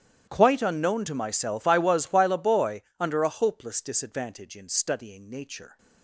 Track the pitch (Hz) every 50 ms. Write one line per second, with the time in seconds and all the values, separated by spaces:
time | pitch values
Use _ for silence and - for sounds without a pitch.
0 | _ _ _ _ _ _ - - 208 247 277 254 240 190 165 156 156 175 214 226
1 | 208 160 151 127 110 110 107 - - 117 104 110 - 170 170 175 170 185 175 160
2 | 143 - - 190 190 185 185 175 165 214 226 202 139 107 107 101 _ _ _ _
3 | 175 165 151 156 156 156 - - 233 220 - _ - 117 107 - _ 143 131 -
4 | - 113 - 139 123 113 101 - 98 90 - 104 98 90 - - - - 143 113
5 | 120 107 95 98 101 101 120 139 143 _ - - 82 - - _ _ _ _ _